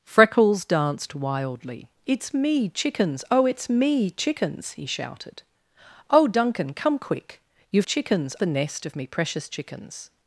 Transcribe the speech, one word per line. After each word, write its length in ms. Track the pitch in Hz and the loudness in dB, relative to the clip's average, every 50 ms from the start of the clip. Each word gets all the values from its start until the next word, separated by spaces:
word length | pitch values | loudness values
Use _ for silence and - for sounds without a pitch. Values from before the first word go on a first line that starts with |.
| _ | _
Freckles 600 | - - - 220 220 - 240 220 208 208 190 - | 2 8 8 8 8 8 4 6 6 4 0 -2
danced 500 | - 180 156 147 147 143 - - - - | -2 0 0 0 0 -2 -4 -10 -12 -8
wildly. 720 | 143 139 135 135 135 135 131 127 120 - 127 120 113 - _ _ _ _ | -6 -4 -4 -2 -2 -4 -6 -8 -10 -12 -14 -14 -14 -16 _ _ _ _
"It's 280 | - 262 - - - - | -4 -4 -2 -4 -6 -4
me 360 | 269 269 302 302 285 226 175 | -2 0 0 0 0 0 -2
chickens! 540 | _ - - 294 - - 208 165 139 131 - - | _ -4 -4 -4 0 0 0 0 0 -6 -2 2
Oh, 140 | - 262 262 | 2 4 4
it's 240 | 254 247 - - - | 2 0 -2 -2 0
me 400 | 240 240 262 294 294 269 208 185 | 2 2 4 4 2 2 0 0
chickens!" 640 | - - - 302 311 - 208 151 151 - - - - | -2 -2 -2 -2 -2 -2 -2 -4 -4 -8 -12 -14 -12
he 120 | - 147 | -12 -8
shouted. 580 | 135 - - 127 123 - - - - _ - _ _ _ _ _ _ _ _ - - - - _ _ | -8 -8 -8 -8 -10 -10 -14 -18 -20 _ -20 _ _ _ _ _ _ _ _ -20 -20 -20 -20 _ _
"Oh, 180 | 277 311 311 | 6 6 6
Duncan, 460 | 247 190 233 233 240 226 - 156 135 143 | 6 2 2 0 0 0 -2 -4 -6 -6
come 260 | - - 302 294 262 | -2 0 0 0 0
quick! 420 | - - 151 - _ - - _ _ _ _ _ _ _ | -2 -4 -6 -6 _ -16 -20 _ _ _ _ _ _ _
You've 140 | - 202 | 2 2
chickens 540 | 196 - - 302 285 - 220 151 143 131 - - | 2 2 -2 -4 0 0 0 0 0 -4 -4 -2
the 60 | 202 | -2
nest 380 | 175 147 135 147 147 - - - | 0 0 0 -2 -2 -6 -10 -10
of 120 | 156 - | -8 -8
me 100 | 143 131 | -8 -10
precious 420 | - - - 165 - - 156 - - | -6 -4 -4 -4 -2 -4 -8 -8 -8
chickens!" 600 | - - 139 - 135 - - - - - - - _ _ _ | -10 -12 -10 -10 -12 -14 -14 -16 -18 -18 -20 -20 _ _ _